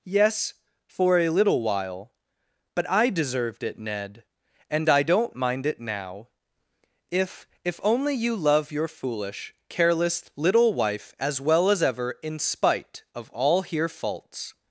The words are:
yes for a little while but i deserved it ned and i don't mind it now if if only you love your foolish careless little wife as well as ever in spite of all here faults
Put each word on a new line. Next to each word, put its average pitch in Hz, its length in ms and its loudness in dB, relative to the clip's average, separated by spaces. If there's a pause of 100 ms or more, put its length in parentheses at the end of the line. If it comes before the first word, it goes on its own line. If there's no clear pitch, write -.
yes 208 520 0 (320)
for 185 320 4
a 165 100 2
little 170 320 2
while 98 500 -4 (640)
but 170 160 -2
i 220 220 2
deserved 127 500 -2
it 113 160 -6
ned 104 460 -8 (440)
and 156 220 0
i 143 140 4
don't 185 320 0
mind 127 320 -2
it 151 120 -2
now 104 500 -8 (840)
if 185 360 -4 (160)
if 175 200 -6
only 269 320 0
you 233 200 -2
love 151 360 2
your 151 160 -2
foolish 107 680 -8 (160)
careless 170 680 0
little 202 380 4
wife 107 460 -2
as 139 200 -4
well 160 300 2
as 190 140 2
ever 123 400 -2
in 156 160 -6
spite - 640 -2 (100)
of 117 160 -10
all 147 320 2
here 160 280 -2
faults - 680 -8 (140)